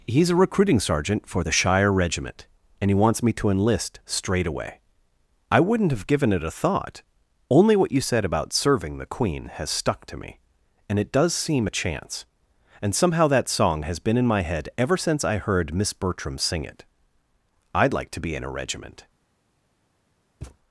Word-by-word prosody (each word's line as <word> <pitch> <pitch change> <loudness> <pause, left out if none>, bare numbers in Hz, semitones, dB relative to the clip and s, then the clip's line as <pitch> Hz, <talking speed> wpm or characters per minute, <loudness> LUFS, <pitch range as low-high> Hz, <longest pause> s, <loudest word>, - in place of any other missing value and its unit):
He's 160 +9 +3
a - - +2
recruiting 190 - +4
sergeant 90 +3 -1
for 90 - -3
the 80 -1 -4
shire 95 +4 +4
regiment, 85 -9 -2 0.3
and 100 - 0
he 100 - +3
wants 110 +3 +3
me 115 -2 +3
to 105 - -1
enlist 100 +1 0
straight 90 -1 -1
away. 85 - -7 0.7
I - - +6
wouldn't 200 +1 +3
have 105 -9 -5
given 145 -8 +2
it 90 -3 -1
a 80 - -5
thought - - -3 0.5
only 210 +6 +7
what 195 - +3
you 135 -2 +1
said 110 -5 0
about - - -4
serving 85 - +1
the 65 - -11
Queen 70 - -4
has - - -6
stuck - - -2
to - - -14
me, - - -16 0.5
and 105 -1 -2
it 105 - -2
does 165 +6 +3
seem 140 -10 0
a 95 - -3
chance, - - -5 0.6
and 100 -1 -2
somehow 165 - +4
that 135 - +2
song 80 -9 +1
has 85 +1 -6
been 115 +1 0
in 125 0 +2
my 105 -4 +2
head 80 -2 -5
ever 125 +10 +2
since 160 -4 -1
I 105 - 0
heard 90 -6 -2
Miss 95 +2 -1
Bertram 90 -8 -6
sing - - -1
it. - - -16 0.9
I'd - - +3
like - - -5
to - - -9
be - - -6
in 65 - -7
a 70 - -8
regiment." 65 - -9
105 Hz, 190 wpm, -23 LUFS, 90-140 Hz, 0.9 s, only